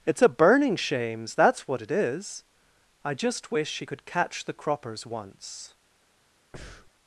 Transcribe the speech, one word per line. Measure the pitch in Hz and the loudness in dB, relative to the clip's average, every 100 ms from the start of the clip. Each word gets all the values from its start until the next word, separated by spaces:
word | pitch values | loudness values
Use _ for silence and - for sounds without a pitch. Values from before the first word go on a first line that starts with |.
"It's | - 233 | -2 4
a | 233 | 4
burning | - 170 269 285 | 8 6 8 4
shames, | 180 - 131 117 113 110 | 0 -2 -2 -2 -6 -6
that's | - 190 262 - | 4 4 4 -4
what | 123 | -6
it | 107 | -2
is! | 170 151 107 101 - _ _ _ _ _ _ | -2 -2 -4 -10 -16 _ _ _ _ _ _
I | 143 | -8
just | 139 240 226 - | -2 -2 -4 -4
wish | 156 151 | -4 -2
she | - | -6
could | 147 - | -10 -12
catch | - 175 - - | -4 -2 -2 -4
the | - | -10
Croppers | - - 147 117 110 | -6 -2 -2 -4 -10
once." | - 117 98 - - - - _ _ _ _ _ _ _ _ - - - - _ | -8 -8 -10 -16 -16 -16 -18 _ _ _ _ _ _ _ _ -18 -16 -20 -20 _